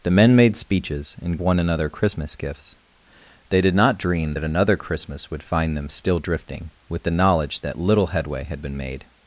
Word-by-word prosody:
The 90 - 0
men 110 +7 +8
made 120 -3 +7
speeches 90 -9 -2
and 85 -2 -4
one 90 0 +2
another 80 -3 0
Christmas 80 -8 -2
gifts. 70 +1 -7 0.7
They 95 0 +4
did 95 -1 +3
not 105 +4 +4
dream 80 -4 -1
that 80 0 -6
another 95 +6 +2
Christmas 70 -4 -5
would - - -8
find 80 -2 -1
them 70 -1 -7
still 85 +3 +1
drifting, 80 +2 -6 0.2
with 85 - -6
the 85 - -1
knowledge 85 -4 +2
that - - -7
little 100 +1 +3
headway - - -4
had - - -9
been 70 -1 -8
made. 65 -1 -9
85 Hz, 195 wpm, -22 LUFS, 75-95 Hz, 0.7 s, men